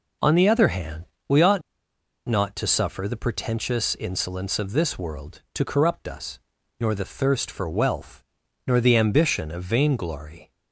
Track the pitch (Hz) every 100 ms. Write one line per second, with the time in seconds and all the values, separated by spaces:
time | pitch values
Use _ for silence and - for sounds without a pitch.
0 | _ _ 139 165 190 220 139 87 80 78
1 | - _ _ 143 175 202 - _ _ _
2 | _ _ - 110 101 - 101 - 92 -
3 | 101 110 120 - - 113 - 120 - -
4 | 101 92 - 92 95 - 98 117 170 -
5 | 87 73 78 - _ - 143 143 160 170
6 | - - - - _ _ _ _ 113 101
7 | 95 - 135 135 - - 87 90 131 78
8 | - - _ _ _ _ - 123 120 117
9 | 110 110 165 - 80 85 92 117 151 135
10 | 85 76 76 71 - _ _